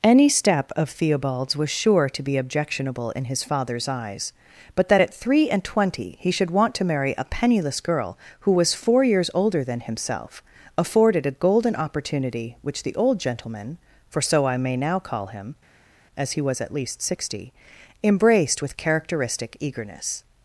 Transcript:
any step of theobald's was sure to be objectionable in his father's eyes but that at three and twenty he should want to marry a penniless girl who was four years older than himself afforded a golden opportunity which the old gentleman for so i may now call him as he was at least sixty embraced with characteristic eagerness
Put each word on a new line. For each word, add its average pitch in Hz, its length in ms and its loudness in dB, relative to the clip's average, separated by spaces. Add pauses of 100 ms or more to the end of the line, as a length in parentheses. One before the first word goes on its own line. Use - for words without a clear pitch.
any 262 260 8
step 175 500 2
of 156 100 2
theobald's 139 680 -2
was 151 120 -2
sure 180 380 4
to - 140 -8
be 139 160 -2
objectionable 131 720 -4
in 131 160 -6
his 127 180 -4
father's 123 420 -4
eyes 113 460 -8 (420)
but 185 140 0
that 196 140 6
at 180 160 2
three 294 340 2
and 190 140 0
twenty 175 560 -2
he 180 100 -2
should 180 220 0
want 202 240 2
to 190 100 -2
marry 139 320 0
a - 80 -4
penniless 208 560 0
girl 131 340 -2 (260)
who 202 100 2
was 175 240 4
four 247 280 2
years 196 300 2
older 185 320 0
than 120 160 -4
himself - 640 -8 (340)
afforded 185 480 4
a 139 60 0
golden 208 440 2
opportunity 131 880 -4
which - 220 -8
the - 120 -4
old 240 240 0
gentleman 117 600 -6 (320)
for 156 100 -2
so 147 240 2
i 127 140 0
may 127 180 -2
now 160 220 0
call 107 280 -6
him 104 280 -12 (600)
as 139 160 -4
he - 80 -4
was 135 200 -2
at - 140 -6
least 160 260 -6
sixty - 540 -6 (480)
embraced 208 640 4
with - 160 -8
characteristic 156 840 -4
eagerness 110 640 -8 (220)